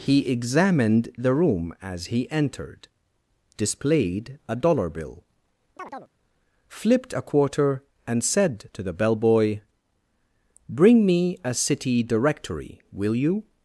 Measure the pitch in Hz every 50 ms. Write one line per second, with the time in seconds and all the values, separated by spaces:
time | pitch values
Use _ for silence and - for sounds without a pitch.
0 | - - 139 139 - - 131 120 120 120 127 151 185 196 180 143 117 107 110 117
1 | 117 - - - 123 127 131 147 180 160 107 85 85 85 - _ - 95 92 87
2 | 87 - 113 120 127 - 156 156 151 131 - - 73 - - _ - _ _ _
3 | _ _ _ _ _ _ _ _ _ _ _ - 107 101 - _ - 139 160 156
4 | 107 87 87 104 117 - 135 - _ - 117 123 135 170 165 127 92 82 80 82
5 | 78 65 60 - _ _ _ _ _ _ _ _ _ _ _ - 370 - 277 247
6 | - _ _ _ _ _ _ _ _ _ _ _ _ _ - - - 214 247 247
7 | 254 - - 131 - - - 143 143 135 - - 143 139 135 131 _ _ _ _
8 | _ - 120 120 - - - 202 202 175 117 101 - - - - 95 95 85 -
9 | 107 110 113 110 110 113 113 113 110 107 107 107 _ _ _ _ _ _ _ _
10 | _ _ _ _ _ _ _ _ _ _ _ _ _ - 110 127 175 226 240 233
11 | 208 190 175 175 180 180 180 - - 127 123 - - - 147 135 - 131 123 120
12 | 113 113 117 110 123 151 147 - - - 92 76 65 - - _ _ _ - 92
13 | 101 104 113 120 135 156 185 214 208 _ _ _